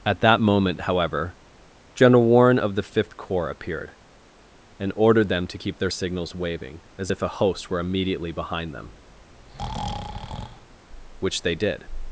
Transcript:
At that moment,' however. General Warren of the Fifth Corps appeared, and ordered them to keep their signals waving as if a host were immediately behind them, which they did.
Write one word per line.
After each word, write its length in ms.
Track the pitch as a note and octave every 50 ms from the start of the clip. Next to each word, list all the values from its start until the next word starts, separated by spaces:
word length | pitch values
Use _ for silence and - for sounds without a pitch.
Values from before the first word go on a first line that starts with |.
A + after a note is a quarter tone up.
| -
At 180 | G#2+ G2 -
that 200 | - A2+ A2+ A2+
moment,' 400 | A2+ G#2 G2+ G2+ G2 F#2 E2 C#2+
however. 540 | - - F#2 F2+ E2+ E2 D#2 D2 D#2+ F2+ - - - - - - - - _ - - - -
General 300 | - C3 B2 B2 B2 A#2
Warren 340 | A#2 A#2+ B2 B2 B2 B2+
of 180 | B2 - G#2 F#2+
the 80 | G#2 G2
Fifth 340 | - - A2 G#2 - -
Corps 320 | - - - G2 F2+ E2 C#2
appeared, 420 | C#2+ - - - D#2+ D2+ - - - _ - - - - _ - _ - _ - _ - _ - - -
and 140 | G2 G2 -
ordered 320 | - A2 A2+ A2 A2+ G#2+
them 180 | F2+ F#2 F2+ F2+
to 140 | - -
keep 220 | F#2+ - G2+ F2 -
their 120 | F#2+ F#2
signals 460 | - - F#2+ F2+ F2+ F2+ E2+ D#2+ -
waving 460 | F2+ F2+ E2+ E2+ D#2+ - C2 D2+ - - - - -
as 140 | G2 F2
if 100 | F#2+ -
a 160 | F#2+ E2+ -
host 320 | - G#2+ G2 E2+ - - -
were 100 | F#2+ F2
immediately 520 | E2+ F2+ F#2 F#2+ F#2 F#2+ F#2 C#2+ E2+ E2+
behind 400 | D#2 F2 E2 - F2+ E2 E2+ E2
them, 200 | C#2 A1+ G#1+ A#1 - - - - - - - - - - - - - - G1+ G1+ G1+ - G1+ G1+ G1+ G1+ - G1+ - - - - - - - - - - - - - - - - - - - - - -
which 220 | F#2+ F#2+ - -
they 120 | - F2+ E2+
did. 300 | D#2+ G#2 G2+ D2 - - - - - - -